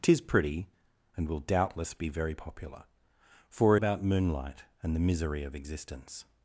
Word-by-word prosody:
'Tis 170 -3 +7
pretty, 85 -2 +1 0.5
and 80 -2 -3
will 80 -2 -3
doubtless 85 0 0
be 85 - -5
very 80 0 -3
popular, 80 - -14 0.7
for 105 -2 +6
about 100 -2 +2
moonlight 90 -9 0 0.2
and 80 - -1
the 80 - 0
misery 80 -4 0
of 70 +1 -9
existence. 70 -2 -11
80 Hz, 150 wpm, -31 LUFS, 75-95 Hz, 0.7 s, Tis